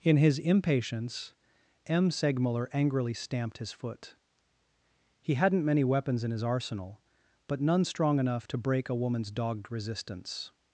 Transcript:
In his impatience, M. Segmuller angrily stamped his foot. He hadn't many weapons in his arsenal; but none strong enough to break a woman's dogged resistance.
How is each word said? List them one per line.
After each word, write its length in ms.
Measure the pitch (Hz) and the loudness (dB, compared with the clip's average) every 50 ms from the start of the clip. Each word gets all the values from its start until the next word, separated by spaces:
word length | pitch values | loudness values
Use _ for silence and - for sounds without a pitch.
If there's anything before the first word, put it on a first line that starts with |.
| - | 6
In 140 | 165 156 | 6 6
his 220 | 143 151 156 135 147 | 8 8 6 4 4
impatience, 920 | - 165 185 202 180 170 147 127 113 - 117 113 117 120 - - - - _ _ _ _ _ _ _ _ _ _ _ | 2 2 2 4 4 2 0 0 0 -2 -6 -6 -6 -8 -8 -12 -14 -14 _ _ _ _ _ _ _ _ _ _ _
M. 240 | - 160 175 185 185 | -2 2 2 2 2
Segmuller 600 | - - - 147 135 127 127 123 117 120 123 - - | 2 2 0 0 2 2 0 0 0 -2 -2 -2 0
angrily 400 | 143 143 147 131 135 123 120 117 | 0 0 2 2 0 -2 -2 -4
stamped 460 | - - - - 123 117 113 - - | -6 -6 -6 -4 -4 -4 -4 -6 -8
his 120 | 117 - | -10 -10
foot. 440 | - _ - 117 113 - - - - _ _ _ _ _ _ _ _ _ _ _ _ _ _ _ _ _ _ _ _ _ | -10 _ -10 -10 -10 -10 -16 -20 -20 _ _ _ _ _ _ _ _ _ _ _ _ _ _ _ _ _ _ _ _ _
He 140 | _ - 143 | _ -2 0
hadn't 300 | 123 180 196 185 185 151 | 2 2 2 2 2 2
many 180 | 151 151 151 135 | 2 2 4 4
weapons 400 | 127 135 139 135 139 123 117 117 | 4 2 0 0 0 -2 -2 -2
in 80 | 117 | -2
his 120 | 117 107 113 | -2 -2 -2
arsenal; 560 | 117 123 127 - - 113 101 92 92 107 - _ _ _ _ _ _ _ _ _ | -2 -2 -2 -2 -6 -8 -8 -8 -10 -14 -18 _ _ _ _ _ _ _ _ _
but 140 | - 143 131 | -8 -4 -2
none 240 | 143 156 170 185 180 | 0 2 2 2 2
strong 340 | - - - 160 151 147 139 | 0 0 0 0 2 2 2
enough 300 | 131 127 123 120 - | 2 0 -2 -4 -6
to 100 | - - | -6 -8
break 300 | 123 107 135 131 131 127 | -4 -2 0 -2 0 -2
a 80 | - 127 | -2 -2
woman's 360 | 120 123 123 120 117 110 101 | -2 0 0 -2 -2 -4 -4
dogged 380 | 104 120 117 117 117 107 101 - | -4 -4 -4 -4 -4 -6 -8 -8
resistance. 800 | 117 113 104 110 110 - - - 101 90 92 - - - - - _ _ _ _ | -8 -6 -6 -6 -8 -8 -8 -10 -10 -10 -10 -12 -12 -12 -12 -14 _ _ _ _